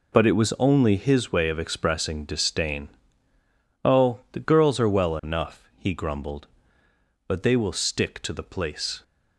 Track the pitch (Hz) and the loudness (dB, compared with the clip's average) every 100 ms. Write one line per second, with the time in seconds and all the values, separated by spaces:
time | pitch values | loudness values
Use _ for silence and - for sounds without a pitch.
0 | _ 117 110 92 107 - 131 143 117 98 | _ 4 4 2 0 0 2 4 4 2
1 | 139 135 113 90 80 80 82 - 85 78 | 2 0 0 -2 0 -4 -6 -4 -2 -2
2 | - 78 73 - - - 80 71 73 _ | -4 -8 -8 -4 -4 -2 -4 -6 -12 _
3 | _ _ _ _ _ _ _ _ 131 131 | _ _ _ _ _ _ _ _ 2 4
4 | 127 117 _ 120 120 160 151 123 113 101 | 4 0 _ -10 2 4 4 2 2 2
5 | 87 80 78 82 76 - _ _ 101 85 | 0 -2 -4 -4 -4 -10 _ _ -6 -4
6 | 80 71 71 73 - _ _ _ _ _ | -6 -6 -8 -10 -14 _ _ _ _ _
7 | _ _ _ 92 120 123 101 - - - | _ _ _ -2 2 2 0 -4 -4 -2
8 | 92 - - 82 - - 80 78 - - | -4 -4 -10 -10 -10 -6 -6 -6 -10 -10
9 | _ _ _ | _ _ _